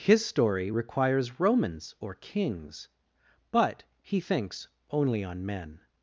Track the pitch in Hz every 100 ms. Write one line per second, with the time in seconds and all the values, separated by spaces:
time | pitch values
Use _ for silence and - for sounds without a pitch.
0 | - 214 - - 113 95 95 110 117 -
1 | 131 135 120 123 185 247 110 80 - -
2 | 101 95 - 208 180 87 76 - - _
3 | _ _ _ _ _ 233 156 - - _
4 | - 196 - 170 98 - - _ _ 151
5 | 139 110 95 87 95 101 80 80 _ _